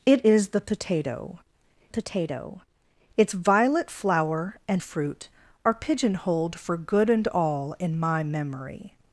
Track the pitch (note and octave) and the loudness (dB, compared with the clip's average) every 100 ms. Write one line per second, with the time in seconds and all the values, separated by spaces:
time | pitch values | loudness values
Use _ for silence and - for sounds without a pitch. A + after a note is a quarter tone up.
0 | - C4+ A3 G#3+ G3 G3+ - G#3+ - E3+ | 6 6 6 4 4 -2 -2 -6 -2 -2
1 | C#3+ A2+ - F3 _ _ _ _ _ - | -2 -6 -10 -16 _ _ _ _ _ -8
2 | - F#3+ D#3+ C3 - F#3 _ _ _ _ | -6 -4 -4 -6 -10 -16 _ _ _ _
3 | _ - G#3 F#3 F3 G3+ B3 D#4 E4+ - | _ 2 2 2 4 4 4 2 -2 -4
4 | G3+ E3 D#3 D#3+ F3+ - - F#3+ - E3 | 0 2 2 -2 -6 -10 -2 -2 -2 -4
5 | D3 - - _ _ _ A3+ A3+ - D4 | -4 -6 -16 _ _ _ -2 -2 -2 0
6 | A#3 F#3+ - E3 E3 - - E3+ D#3 G#3 | 0 0 -2 0 -2 -6 -6 -6 0 2
7 | A3 A3+ G#3+ - D#3+ D3 C#3 - F3+ D#3+ | 4 2 2 0 0 -2 -6 -6 -4 -2
8 | E3 D#3+ D3+ D3+ D3 C3 C3 - - _ | 0 0 -2 -4 -4 -8 -12 -14 -18 _
9 | _ | _